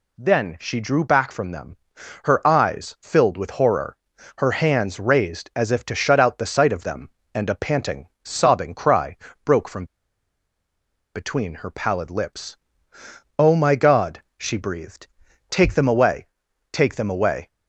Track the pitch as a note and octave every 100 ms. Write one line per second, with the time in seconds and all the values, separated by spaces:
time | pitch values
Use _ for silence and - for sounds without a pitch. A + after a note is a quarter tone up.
0 | _ - C3 F3+ G2 D#2+ - A#2 G#2+ C#3+
1 | D3+ C#3 B2+ - F#2 E2 B1 - _ _
2 | - - - C#3 D3 D#3 G#2+ D#2+ - -
3 | - E3 A2+ F2 F#2+ - C3 F2+ C#2 _
4 | _ _ - - C3 - D#3+ C3+ G2+ F#2
5 | G#2 C#3 F#2 F2 - A#2+ A2 A#2+ - A2+
6 | - C#3 B2+ - A2 - D3 F#2+ F#2 C2+
7 | - _ _ G#2+ G#2 G2+ - D3 - C#2
8 | - _ - - - A#2 D2+ C#2+ D#3 A2+
9 | C#2 - - _ - C3 - G2+ F2+ _
10 | _ _ _ _ _ _ _ _ _ _
11 | _ G#2+ - C#3+ F#2+ D#2 F#2+ - A2+ F#2
12 | D#2+ F#2 E2 - - - _ _ _ -
13 | - - _ - D#3 E3 D3 C#3 D3 B2+
14 | E2+ D#2 _ _ - G#2+ G2 E2+ D#2+ -
15 | - _ _ _ _ - F3+ - C3+ A#2
16 | A#2+ C#2 _ _ _ _ _ - C3+ -
17 | G#2+ F#2 G2+ C2+ - _